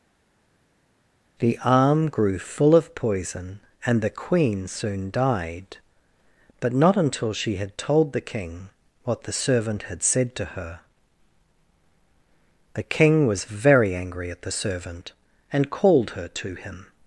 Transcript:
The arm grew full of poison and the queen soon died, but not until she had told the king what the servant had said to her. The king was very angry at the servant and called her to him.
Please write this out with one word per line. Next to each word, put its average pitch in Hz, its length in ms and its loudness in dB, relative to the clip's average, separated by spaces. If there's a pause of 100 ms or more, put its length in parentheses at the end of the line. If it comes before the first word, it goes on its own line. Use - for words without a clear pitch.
(1400)
The 117 240 2
arm 139 460 4
grew 98 300 0
full 151 360 2
of 160 200 2
poison 95 640 -4 (260)
and 117 160 4
the 107 100 -2
queen 107 560 0
soon 95 440 -6
died, 98 640 -4 (840)
but 123 120 0
not 165 240 4
until 127 360 0
she 101 240 -4
had 101 200 -8
told 151 360 0
the 123 100 -4
king 92 480 -10 (320)
what - 220 -4
the - 80 -8
servant 110 500 -2
had 87 200 -10
said 127 340 -2
to 98 80 -6 (120)
her. 85 240 -12 (1900)
The 104 100 -6
king 156 440 4
was 101 180 0
very 107 500 4
angry 90 360 -8
at 87 120 -14
the 95 80 -8
servant 87 600 -8 (400)
and 139 180 0
called 151 400 4
her 87 200 -10
to - 260 -10
him. 95 340 -16 (200)